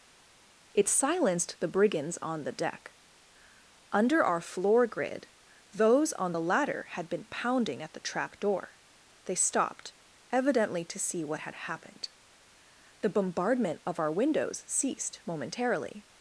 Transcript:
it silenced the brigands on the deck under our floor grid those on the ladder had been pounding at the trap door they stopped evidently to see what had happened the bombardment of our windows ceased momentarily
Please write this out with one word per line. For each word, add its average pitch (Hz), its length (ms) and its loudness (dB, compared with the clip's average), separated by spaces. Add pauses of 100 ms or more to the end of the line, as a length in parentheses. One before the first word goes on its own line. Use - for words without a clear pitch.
(720)
it 202 160 4
silenced 269 720 2
the 175 80 0
brigands 170 540 2
on 156 220 -6
the 127 80 -4
deck - 400 -6 (960)
under 247 320 4
our 170 180 2
floor 208 460 2
grid - 420 -8 (440)
those 226 420 4
on 175 180 -2
the 165 100 -2
ladder 190 500 0
had 170 200 -8
been 208 140 -6
pounding 240 580 -2
at 156 100 -12
the - 80 -12
trap - 380 -6
door - 400 -2 (460)
they 185 100 -4
stopped - 580 0 (380)
evidently 247 540 2
to - 140 -10
see 175 240 -2
what 151 180 -4
had - 140 -10
happened - 540 -10 (920)
the 208 80 2
bombardment 196 760 2
of 175 140 -2
our 156 120 2
windows 208 560 0
ceased - 600 -4
momentarily 170 800 -4 (140)